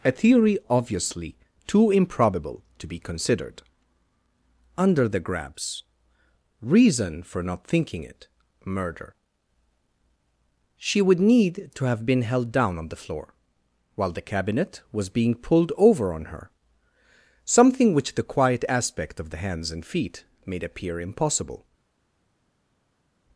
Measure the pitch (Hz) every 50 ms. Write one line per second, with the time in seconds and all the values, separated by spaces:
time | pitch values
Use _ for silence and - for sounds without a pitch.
0 | _ 135 - - - 226 262 240 220 214 202 - _ _ 120 127 120 - 104 90
1 | - - - 87 82 78 - _ _ _ _ _ _ - - 202 226 214 196 196
2 | 185 180 - - 120 107 92 87 73 69 60 - _ _ _ _ - 78 85 85
3 | _ - 87 80 - - 123 87 67 57 - - _ _ _ _ _ _ _ _
4 | _ _ _ _ _ _ _ _ _ _ _ _ _ _ _ 170 185 196 180 143
5 | 123 110 101 95 82 - 92 82 73 69 76 - - - - - _ _ _ _
6 | _ _ _ _ _ _ _ _ _ _ _ _ 107 117 165 226 254 226 139 120
7 | 101 85 78 82 87 - - 92 87 90 90 - _ - - 165 160 - - 87
8 | 69 62 - _ - _ _ _ _ _ _ _ _ 95 95 95 92 85 80 -
9 | - - _ _ _ _ _ _ _ _ _ _ _ _ _ _ _ _ _ _
10 | _ _ _ _ _ _ _ _ _ _ _ _ _ _ _ _ - - - 202
11 | 196 185 185 165 190 214 247 247 208 180 170 - - - _ - 131 127 120 110
12 | 113 127 131 127 120 110 127 127 123 117 110 135 120 98 90 82 80 78 - -
13 | - - 80 76 - - _ _ _ _ _ _ _ _ _ _ _ _ _ -
14 | 98 92 85 - - - 107 98 92 104 104 131 190 - - - _ _ - 107
15 | 101 95 _ 117 117 120 117 - - - 165 165 170 165 - - 196 233 220 143
16 | 104 92 82 80 78 - - 73 - _ _ _ _ _ _ _ _ _ _ _
17 | _ _ _ _ _ _ _ _ _ - - - 254 262 254 - 254 220 170 143
18 | - - - - - - - 143 131 127 127 120 - - 127 123 117 - _ -
19 | 78 - - - 82 78 - 80 92 98 87 82 82 80 80 82 80 - - 180
20 | 131 - - - _ _ _ _ _ - 92 87 87 82 _ - 95 90 85 85
21 | 85 92 107 - 156 147 - - 87 71 60 - _ _ _ _ _ _ _ _
22 | _ _ _ _ _ _ _ _ _ _ _ _ _ _ _ _ _ _ _ _
23 | _ _ _ _ _ _ _